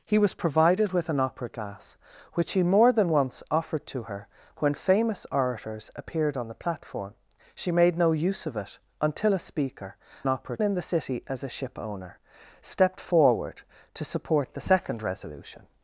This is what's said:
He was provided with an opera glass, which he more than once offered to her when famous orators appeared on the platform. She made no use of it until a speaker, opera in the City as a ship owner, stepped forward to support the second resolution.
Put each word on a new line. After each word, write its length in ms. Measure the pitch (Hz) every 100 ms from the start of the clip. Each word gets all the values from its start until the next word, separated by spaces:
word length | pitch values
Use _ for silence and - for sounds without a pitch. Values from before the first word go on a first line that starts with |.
He 120 | _ 208
was 160 | 208
provided 600 | - 165 147 160 185 208
with 160 | 185 165
an 100 | 143
opera 300 | 131 - 123
glass, 480 | - 104 101 - - - - -
which 200 | - 170
he 100 | 190
more 280 | 175 196 240
than 220 | 226 180
once 320 | 156 131 - -
offered 340 | 156 - 151 -
to 160 | 131
her 240 | 110 101 107 _ - -
when 180 | 147
famous 520 | 143 - 196 226 202 -
orators 600 | 143 127 120 113 110 -
appeared 420 | - - 160 151 135
on 120 | 113
the 60 |
platform. 600 | 113 175 156 - 120 98 - _ _ -
She 160 | - -
made 240 | 170 175
no 180 | 165 170
use 340 | 156 170 190 147
of 100 | 110
it 220 | 98 - _ _
until 320 | 151 - 214
a 60 | 190
speaker, 580 | - - 135 - 98 - _ - 135
opera 300 | 131 - 120
in 140 | 208
the 80 | 190
City 400 | - 165 - 123 -
as 160 | 135
a 60 | 135
ship 280 | - 131 -
owner, 420 | 104 101 90 - _ - - -
stepped 400 | - - 185 -
forward 600 | - 170 139 107 78 - - - _
to 120 | -
support 480 | 151 - - 156 135
the 80 | -
second 420 | - 185 - 117
resolution. 640 | 107 95 - 73 - - - _